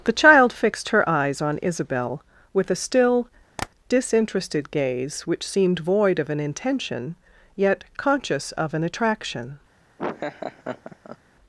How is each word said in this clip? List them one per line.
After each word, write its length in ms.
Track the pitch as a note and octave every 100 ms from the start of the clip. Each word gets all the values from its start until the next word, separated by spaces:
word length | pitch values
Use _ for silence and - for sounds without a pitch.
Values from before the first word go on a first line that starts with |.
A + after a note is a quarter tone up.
The 100 | -
child 380 | A3+ D#4 D4 B3
fixed 380 | - A3 - -
her 180 | G#3+ -
eyes 340 | D#3 C#3+ C#3
on 180 | D3 D3
Isabel 640 | F3+ E3 C#3+ C3 B2 C#3+ _ _ _
with 180 | F#3+ F3+
a 40 |
still, 520 | F#3 - C4 B3 B3 A#3+ _ _ - - _ _
disinterested 800 | B3 - A3+ A3 F#3+ - D3+ C#3+
gaze 520 | D3+ C3+ B2 C#3 -
which 240 | - E3+ -
seemed 320 | G3 F#3 F3
void 400 | D#3+ G3+ G3+ F3
of 100 | D3
an 100 | D3
intention, 760 | D3 D3 C4 C4+ - A#2+ B2+ E3+ _ - -
yet 300 | - G3 G3 - -
conscious 560 | C#4 C#4 - C#3 -
of 220 | - D#3
an 80 | D#3
attraction. 760 | E3 - A3+ G#3+ - C3 A#2+ C#3+ _ _ _ _ - C3 D3+ - - - - B2 - - - - _ _